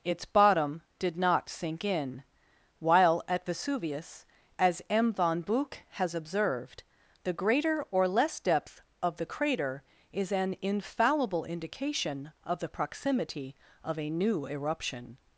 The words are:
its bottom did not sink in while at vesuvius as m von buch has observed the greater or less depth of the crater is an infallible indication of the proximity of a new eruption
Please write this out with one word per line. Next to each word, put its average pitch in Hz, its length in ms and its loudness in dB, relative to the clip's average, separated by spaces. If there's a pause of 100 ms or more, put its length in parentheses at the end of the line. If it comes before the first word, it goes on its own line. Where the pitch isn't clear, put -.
its 175 220 -4
bottom 165 560 4 (160)
did 175 180 -2
not 175 340 2
sink 165 360 -6
in 139 380 -2 (560)
while 165 480 6
at 180 180 -2
vesuvius 170 800 -6 (320)
as 180 320 2
m 226 240 2
von 170 280 2
buch 240 360 -2 (120)
has 170 260 -2
observed 160 640 -2 (420)
the 180 100 -2
greater 294 580 0
or 185 160 4
less 233 320 2
depth - 420 0 (220)
of 170 140 -2
the 165 100 -4
crater 160 560 -2 (280)
is 190 200 -4
an 190 280 0
infallible 202 840 0
indication 165 880 -6 (100)
of 170 180 -4
the 160 80 -6
proximity 160 880 -4 (280)
of 156 160 -4
a 151 100 -4
new 165 380 0
eruption 135 720 -6 (200)